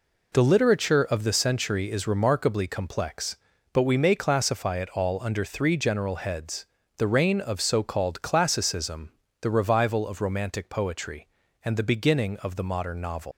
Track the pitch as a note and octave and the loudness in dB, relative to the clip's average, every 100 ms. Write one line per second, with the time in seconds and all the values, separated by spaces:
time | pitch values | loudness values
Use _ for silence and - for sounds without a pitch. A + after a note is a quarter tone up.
0 | _ _ _ - B2+ G3+ B3 G#3 - D3+ | _ _ _ 2 6 6 6 2 4 2
1 | C#3 A2+ A2 - B2+ B2+ - G2 G2+ A2 | 4 0 0 0 0 0 0 -2 0 -2
2 | A2 G2+ A2+ C#3+ C3 G#2+ F#2 - F#2 - | 0 2 4 4 2 0 -4 -4 -6 -4
3 | D#2 - - - _ _ _ - B2+ C3 | -6 -6 -10 -10 _ _ _ 2 4 4
4 | E3 G3+ - C#3 - - G2+ F2+ F#2 - | 4 2 2 0 0 -2 -2 -2 -4 -2
5 | F#2 F#2 A#2 G#2+ F#2+ - D3 E3+ A#2+ G#2 | 0 0 -2 -2 -4 -2 0 2 0 0
6 | G2 F2+ G2 E2 D#2+ - - _ _ - | -2 -4 -4 -6 -8 -12 -12 _ _ -4
7 | G#2+ A#2+ F3 G3 B2 G2+ - A2+ G#2+ G#2 | 2 4 2 0 -2 -4 0 0 0 -2
8 | F#2 E2+ - D#3+ F3 - - F2+ D#2+ D#2+ | -2 -4 0 0 2 0 -2 -4 -6 -8
9 | D#2+ _ _ _ A#2 A2 G2+ A2+ A#2 A2 | -14 _ _ _ 0 2 4 4 4 0
10 | G2+ G2+ G2 G2 G2+ - - - G2 E2+ | -4 -4 -2 -2 -4 -6 -6 -4 -4 -4
11 | - D#2 _ _ _ _ A#2 A2 G#2 A2+ | -10 -12 _ _ _ _ -4 -2 0 2
12 | D3 D3+ G2+ G#2 G2 F#2 F#2 F#2 F2+ F2 | 2 2 0 -4 -6 -4 -4 -4 -4 -6
13 | F2 E2+ D2 | -6 -6 -10